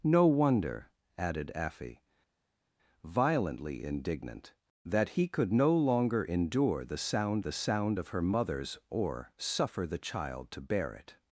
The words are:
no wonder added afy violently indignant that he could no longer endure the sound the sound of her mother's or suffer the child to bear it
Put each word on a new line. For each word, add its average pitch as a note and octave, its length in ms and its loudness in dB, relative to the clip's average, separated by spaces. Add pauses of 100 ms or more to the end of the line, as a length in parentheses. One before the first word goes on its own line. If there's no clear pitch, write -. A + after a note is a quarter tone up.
no E3+ 220 6
wonder B2+ 600 4 (300)
added D#2 360 -4
afy C2 480 -8 (1000)
violently E2 840 0
indignant C2+ 680 -6 (320)
that G#2 240 2
he F3 180 0
could G#2+ 260 0
no D3 240 4
longer A#2+ 480 2
endure F2 600 0
the C#2+ 120 -6
sound G#2+ 480 -2
the D2+ 120 -4
sound G#2 480 0
of E2+ 100 -6
her F2+ 140 -2
mother's F2 560 -2 (120)
or D2+ 460 -4
suffer - 500 -2
the D#2+ 120 -6
child C2 540 -8
to - 80 -12
bear D2+ 320 -2
it - 240 -20 (180)